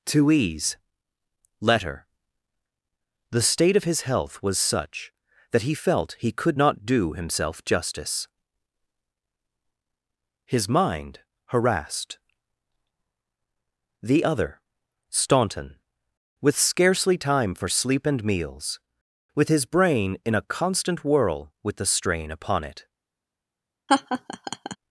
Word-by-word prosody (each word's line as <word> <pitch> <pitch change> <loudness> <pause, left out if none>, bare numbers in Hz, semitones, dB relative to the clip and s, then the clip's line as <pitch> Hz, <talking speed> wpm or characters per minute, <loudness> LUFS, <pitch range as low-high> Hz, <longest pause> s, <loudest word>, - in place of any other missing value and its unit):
'to 150 0 +4
ease" 85 - +1 0.8
letter: 105 -11 0 1.2
"The 120 - +1
state 170 - +5
of 205 -4 +3
his 170 -3 0
health 120 - -3
was 95 -2 0
such - - -1 0.4
that - - +2
he 155 +4 -1
felt 175 +1 -1
he 115 -2 -2
could 165 +1 -1
not 145 -8 +2
do 115 -12 +1
himself 85 -1 -4
justice" - - -2 2.2
"his 120 -6 0
mind 75 - -1 0.3
harassed" - - -1 1.8
"the - - +2
other - - -2 0.5
(Staunton) 70 0 +1 0.6
with 145 +2 +3
scarcely 185 0 +4
time 140 - 0
for 95 - -6
sleep 130 - +1
and 135 -7 0
meals, 80 -8 -4 0.6
with 150 0 +3
his 155 -5 +3
brain 145 - +2
in 115 - 0
a 105 - +2
constant 180 -1 -2
whirl 80 - +1
with 105 - -5
the 100 - -6
strain 85 -5 +1
upon 80 - -3
it." - - -15
120 Hz, 105 wpm, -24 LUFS, 90-150 Hz, 2.2 s, state